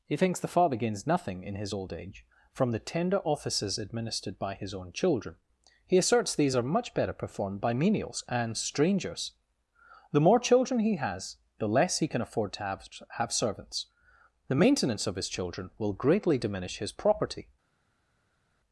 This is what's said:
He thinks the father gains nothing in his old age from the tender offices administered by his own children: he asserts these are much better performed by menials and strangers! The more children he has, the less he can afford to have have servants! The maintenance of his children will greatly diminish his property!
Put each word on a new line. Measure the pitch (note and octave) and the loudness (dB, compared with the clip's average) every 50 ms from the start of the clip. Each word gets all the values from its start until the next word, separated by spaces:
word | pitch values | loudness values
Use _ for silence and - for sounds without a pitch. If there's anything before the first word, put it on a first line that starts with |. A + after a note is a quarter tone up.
| _ | _
He | _ D3 | _ 0
thinks | D3 F#3 F#3 E3+ - | 2 2 0 2 -2
the | - | -6
father | E3 - E3+ F3 E3 B2+ | 0 4 4 4 4 4
gains | G#2+ A#2+ A2+ G#2+ G2+ - | 0 0 -2 -2 -2 0
nothing | C3 E3+ F3+ - - F#2 F#2 F#2 | 0 0 0 -2 -6 -8 -8 -8
in | G#2 G2 | -8 -6
his | G2+ G#2+ G2 | -6 -6 -4
old | G#2+ G2 F#2+ F2+ G2 | -4 -6 -6 -8 -10
age | E2 F2+ F#2+ - - _ _ _ _ _ _ _ | -10 -12 -14 -16 -18 _ _ _ _ _ _ _
from | - C3 A#2+ | -2 0 0
the | A2+ G#2 | 0 -2
tender | - - - E3 F3 F3+ G3 - | -4 -4 -4 -2 0 0 0 0
offices | - E3 D3 - - B2 - - A2+ G2+ F#2 - | 0 -2 -2 -2 -2 -4 -4 -2 -2 -2 -4 -6
administered | G#2+ G2+ - A#2 A#2 A2 - - - G#2+ F#2+ _ | -6 -6 -6 -6 -6 -6 -6 -6 -8 -8 -8 _
by | G2+ G2 G2 | -6 -8 -6
his | - G#2 F#2+ G2+ | -8 -8 -8 -8
own | F#2 F2+ F2+ - | -10 -12 -12 -4
children: | - - F#3 D#3 G#2+ - E2+ E2 _ _ _ _ _ _ - _ _ _ | 0 2 2 2 2 -2 -8 -14 _ _ _ _ _ _ -20 _ _ _
he | _ F3+ | _ 4
asserts | F#3 E3+ - A#3+ A#3+ G#3+ - - | 4 4 6 4 2 2 0 0
these | - D3 C#3 B2+ | 2 2 2 2
are | B2+ | 0
much | A#2 C3 E3+ A#3+ - - _ | 0 0 -2 -2 -2 -2 _
better | - A#2+ F#2+ - | -2 -2 -2 -2
performed | - - G2 - - G#2 G2 G2 G#2 | -6 -8 -8 -4 -6 -4 -4 -4 -2
by | - A#2+ A#2+ | -2 0 0
menials | B2 D3+ G#3 G#3 A#2 E2 E2 - - - | 2 2 2 2 2 -2 -4 -8 -12 -8
and | - A#2+ A#2+ A#2 A2+ A2 | -4 -2 -2 -2 -2 -4
strangers! | - - - - - D3 F3+ G3+ F3+ - F#2 D#2+ - - - _ _ _ _ _ _ _ _ _ _ _ - - - _ _ | -6 -6 -4 2 2 2 4 4 0 -2 -4 -8 -8 -10 -12 _ _ _ _ _ _ _ _ _ _ _ -20 -20 -20 _ _
The | - D3 | 2 6
more | D3+ F3 A3+ | 6 6 6
children | B3 - - B3 B3+ B3+ - C4 A#3+ | 6 6 4 4 4 4 2 0 0
he | G3+ A3+ G#3 | 0 0 0
has, | D3 C3+ G#2 F2+ F#2+ - - - _ _ _ _ | 0 -2 -4 -4 -6 -8 -12 -14 _ _ _ _
the | _ A2 | _ -2
less | G#2 G#2+ C3 E3 F#3 - | 2 4 4 4 2 2
he | - E3 | -2 -2
can | D3 - B2 | -2 -2 -4
afford | G#2+ - - - G#2+ G2 - | -4 -2 -2 -2 -2 -2 -4
to | - G#2 | -8 -6
have | G2 G2 F#2+ - - - - - _ - | -6 -6 -8 -10 -18 -18 -18 -18 _ -6
have | - A#2 A#2 | -6 -4 -2
servants! | - - C3+ A2 F#2 - - - - - - _ _ _ _ _ _ _ _ _ _ _ _ | -2 -2 -2 -2 -4 -6 -12 -10 -10 -10 -10 _ _ _ _ _ _ _ _ _ _ _ _
The | _ C3 D3 | _ 2 6
maintenance | F#3+ B3+ C#4+ - - C3+ G#2+ G2 - | 6 6 6 4 2 0 -2 -2 -4
of | A2 F#2 | -4 -4
his | F#2+ F2+ - | -4 -6 -6
children | - - F#2 F2 - - F#2 F2+ _ | -4 -4 -4 -4 -6 -8 -10 -12 _
will | _ A2+ G#2 G2 | _ -4 -4 -2
greatly | - - C3+ E3+ G#3+ - F#3 D3+ | 0 2 2 2 4 4 2 0
diminish | B2 - G#2+ G2+ F#2+ F2+ F2+ - - | 2 0 -4 -4 -4 -6 -8 -8 -8
his | G#2+ F#2 | -8 -10
property! | - - - G#3 G#3 G#3+ C#3 - - - - _ _ _ _ _ _ _ _ _ _ _ _ _ _ _ _ _ _ _ _ _ _ _ _ _ | -10 0 2 6 8 8 6 6 0 -12 -14 _ _ _ _ _ _ _ _ _ _ _ _ _ _ _ _ _ _ _ _ _ _ _ _ _